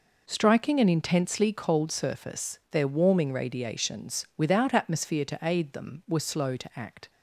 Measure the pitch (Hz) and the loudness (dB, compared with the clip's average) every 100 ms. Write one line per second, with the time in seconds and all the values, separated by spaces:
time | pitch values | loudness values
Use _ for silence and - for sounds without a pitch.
0 | _ _ - - 214 226 - 294 214 165 | _ _ -12 2 6 6 4 4 6 4
1 | - 175 175 - 214 208 - 156 156 - | 4 2 2 0 0 0 0 0 0 -2
2 | 139 131 - - - - _ 156 139 143 | -4 -4 -10 -10 -10 -12 _ -2 0 2
3 | 185 185 143 131 127 123 117 - - 107 | 4 4 2 -2 -4 -6 -6 -4 -6 -6
4 | 113 - - - 151 196 269 226 - 160 | -8 -8 -8 -4 2 2 4 0 0 -4
5 | - 156 139 - 160 175 147 - - 131 | -2 -4 -4 -4 -2 -2 -2 -8 -12 -14
6 | - 160 - 160 135 127 - - 113 - | -2 -2 -2 -2 -2 -4 -8 -12 -12 -14
7 | - _ | -20 _